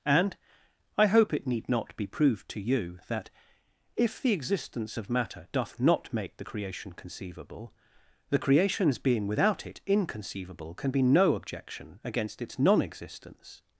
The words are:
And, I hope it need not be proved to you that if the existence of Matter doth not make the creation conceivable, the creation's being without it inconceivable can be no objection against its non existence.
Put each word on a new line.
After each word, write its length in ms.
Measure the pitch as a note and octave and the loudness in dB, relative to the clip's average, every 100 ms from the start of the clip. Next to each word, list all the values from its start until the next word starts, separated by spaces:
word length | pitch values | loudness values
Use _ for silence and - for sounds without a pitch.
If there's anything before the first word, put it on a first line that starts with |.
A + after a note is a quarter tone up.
And, 300 | D3+ D3 G3+ - _ _ _ _ _ - | 4 2 2 -4 _ _ _ _ _ 2
I 80 | G#3 | 4
hope 260 | A3 A3 | 6 4
it 140 | D3 C3 | 0 -2
need 220 | A#2 - | -2 0
not 260 | A#2+ - - | -2 -2 -6
be 120 | G2+ | -6
proved 420 | - D3 A2 - | 2 2 2 -6
to 100 | A2 | -6
you 400 | G2+ C3 F2 F2 - | -2 -2 -2 -10 -6
that 220 | A2 - _ _ _ _ _ _ - | -6 -6 _ _ _ _ _ _ 0
if 260 | A#3+ - | 0 0
the 100 | B3+ | 0
existence 680 | F#3 C3+ F#3 - B2+ A2 - | 0 0 -2 -2 -6 -4 -6
of 140 | G2+ | -2
Matter 380 | A#2+ A2+ F#2 E2 | -2 -2 -8 -4
doth 280 | C3 A#2 - | -4 -4 2
not 340 | C3 E3+ - | 2 2 0
make 220 | A2+ F#2+ - | -4 -4 -10
the 80 | |
creation 500 | G2+ G#2+ G2 F#2 F#2+ | -8 -6 -6 -8 -10
conceivable, 800 | F2+ F2+ - F#2 F2 D2+ F#2 A#2+ _ _ _ _ _ _ | -12 -14 -10 -10 -10 -12 -12 -12 _ _ _ _ _ _
the 80 | C3+ | 0
creation's 600 | - C#3 G3 - F3 A#2+ | 4 4 4 2 2 2
being 280 | C#3 A#2 G2+ | 2 2 0
without 400 | G#2+ E3+ D3 F#2+ | 2 2 0 -8
it 140 | - - | -12 0
inconceivable 880 | G#3 E3+ G#2+ G#2 G2+ F2+ E2+ D#2+ | 0 0 -6 -8 -8 -10 -10 -10
can 160 | E2+ C#3 | -4 0
be 120 | C3+ | 4
no 320 | B2+ D3+ F#3+ | 6 6 6
objection 680 | G#2 - F2 - - D#2+ E2 | 2 -4 -12 -12 -14 -14 -10
against 380 | - A#2 G#2+ - | -6 -4 -4 -6
its 160 | A#2 - | -10 0
non 240 | D3+ G3+ | 4 4
existence. 800 | F2+ - E2+ - - - - - _ | 0 -6 -14 -14 -16 -18 -20 -20 _